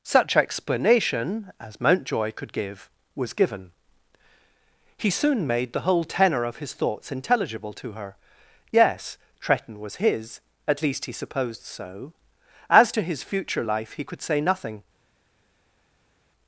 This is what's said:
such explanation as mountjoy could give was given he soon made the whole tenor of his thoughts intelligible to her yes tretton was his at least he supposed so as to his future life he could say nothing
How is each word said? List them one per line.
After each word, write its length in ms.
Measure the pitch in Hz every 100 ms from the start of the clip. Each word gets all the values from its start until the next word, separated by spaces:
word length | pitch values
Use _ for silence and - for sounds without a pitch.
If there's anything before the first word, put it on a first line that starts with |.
such 320 | - 262 156
explanation 1160 | 160 - - - 120 170 240 - 120 131 220 196 -
as 220 | 110 -
mountjoy 500 | 123 170 - 123 110
could 220 | - 123
give 360 | 120 101 98 - _ _
was 180 | - 123
given 340 | - 180 101 92 _ _ _ _ _ _ _ _ _ _ _ _ _
he 120 | 214
soon 380 | - 294 254 143
made 260 | 120 123
the 80 | 139
whole 220 | 147 175
tenor 400 | 165 - 190 135
of 140 | 120 -
his 160 | 139
thoughts 380 | - 135 107 -
intelligible 640 | 131 - 240 151 110 107
to 200 | 101 123
her 220 | 104 101 - _ _ _ _ _
yes 460 | 220 196 190 - - _ _
tretton 400 | - 143 - 104
was 180 | 104 -
his 420 | 208 123 113 - _ _ -
at 140 | 143
least 240 | 151 -
he 60 | -
supposed 540 | 110 131 139 127 113
so 480 | - - 92 98 139 _ _ _ _ - -
as 220 | 175 233
to 100 | -
his 220 | 165 147
future 400 | - 196 - -
life 320 | 113 107 110
he 100 | -
could 180 | 139 143
say 180 | - 147
nothing 440 | 156 190 120 107 _ _ _ _ _ _ _ _ _ _ _ _ _ _ _ _